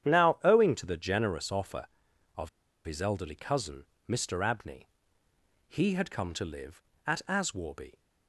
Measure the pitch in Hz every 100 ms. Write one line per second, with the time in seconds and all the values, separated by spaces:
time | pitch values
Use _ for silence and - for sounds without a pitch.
0 | 147 170 170 156 175 220 208 123 90 85
1 | 85 101 110 78 - 98 95 - - _
2 | _ _ _ - 78 _ _ _ 82 76
3 | 101 98 82 78 - 143 87 69 - _
4 | - 120 - 90 104 117 - 65 _ _
5 | _ _ _ _ _ _ _ - 101 92
6 | 90 - 90 82 87 73 67 - _ _
7 | - 165 - 196 180 98 80 71 69 _
8 | _ _